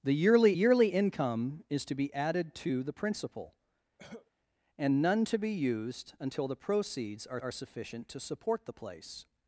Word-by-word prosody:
The 135 0 +2
yearly 215 +7 +7
yearly 230 +4 +6
income 155 - -1
is 145 -2 -2
to 145 - -5
be 140 +1 -3
added 160 +2 -2
to 130 0 -3
the 150 - -6
principal, 210 +4 -6 1.2
and 140 0 +2
none 205 +7 +3
to 230 +1 0
be 215 0 -3
used 125 - -4
until 135 +1 -4
the 135 -1 -5
proceeds 135 - -3
are 125 -1 -7
are 125 0 -6
sufficient 115 -2 -11
to 140 - -11
support 225 - -4
the - - -11
place. - - -13
145 Hz, 165 wpm, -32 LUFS, 130-205 Hz, 1.2 s, yearly